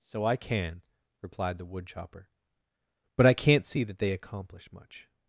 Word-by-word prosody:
"So 110 -2 -7
I 115 +2 +2
can," 90 -9 -5 0.4
replied 90 -2 -7
the 90 - -14
woodchopper; 90 0 -14 0.9
"but 130 - +7
I 130 - +9
can't 145 +2 +4
see 135 - -2
that 100 -4 -13
they 100 -1 -1
accomplish 95 +1 -12
much. - - -21
100 Hz, 160 wpm, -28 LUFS, 90-120 Hz, 0.9 s, I